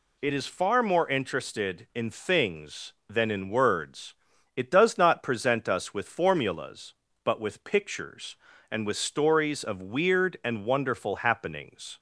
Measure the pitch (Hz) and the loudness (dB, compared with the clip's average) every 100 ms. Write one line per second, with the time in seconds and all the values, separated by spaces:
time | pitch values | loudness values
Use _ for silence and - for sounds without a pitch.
0 | _ _ 143 143 - - 185 247 220 175 | _ _ -2 -2 -6 -2 2 2 4 2
1 | 143 135 127 135 - 117 98 90 - 123 | 2 0 0 -4 -4 -4 -4 -4 -10 -6
2 | 113 - - 180 110 78 76 - - _ | -6 -6 0 2 2 -4 -14 -16 -16 _
3 | _ 107 113 101 95 117 127 87 73 67 | _ 0 0 0 -2 2 4 2 -4 -14
4 | - _ _ _ _ - 123 185 226 - | -18 _ _ _ _ -8 4 6 6 6
5 | 175 - - 117 127 117 113 92 - 104 | 4 4 -2 -2 0 0 0 -2 -2 -8
6 | - - 185 180 107 80 69 - - _ | -8 0 2 4 0 -2 -10 -14 -20 _
7 | _ _ - 113 107 - - 202 202 - | _ _ -2 -2 -4 -8 -2 -2 -2 -10
8 | 73 - - - - - _ 110 104 101 | -10 -14 -16 -18 -20 -20 _ -4 -4 -4
9 | - - 151 160 151 139 113 95 92 123 | -4 0 4 4 2 -4 -6 -8 -6 -2
10 | 180 185 185 - 120 113 101 135 131 120 | 2 2 0 -2 -4 -4 0 0 0 -2
11 | 107 95 120 113 82 76 78 - - - | -4 0 0 0 -4 -10 -14 -18 -18 -16